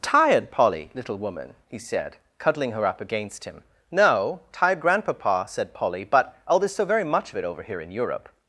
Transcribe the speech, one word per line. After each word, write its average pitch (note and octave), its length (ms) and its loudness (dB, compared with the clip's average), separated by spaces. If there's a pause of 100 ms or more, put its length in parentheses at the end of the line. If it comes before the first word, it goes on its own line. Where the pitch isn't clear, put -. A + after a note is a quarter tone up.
"Tired, C#4+ 480 4
Polly, F2+ 460 2
little A#2 220 -6
woman?" F2+ 360 -8 (160)
he A3 80 -12
said, - 400 -6 (220)
cuddling C#3+ 320 0
her G#2+ 160 0
up - 140 -2
against G#2+ 420 -8
him. D#2+ 200 -14 (280)
"No, E3 480 2 (120)
tired, F3+ 280 2
Grandpapa," D#3 680 0
said - 280 -6
Polly, F#2+ 280 -4
"but, - 320 2 (120)
oh, E3+ 100 4
there's G3 180 0
so G#3+ 100 0
very G#3 180 0
much E3 280 -2
of G#2+ 60 -8
it F#2 80 -4
over F2 180 -6
here F#2 200 -8
in E2+ 100 -12
Europe." F#2+ 380 -6 (180)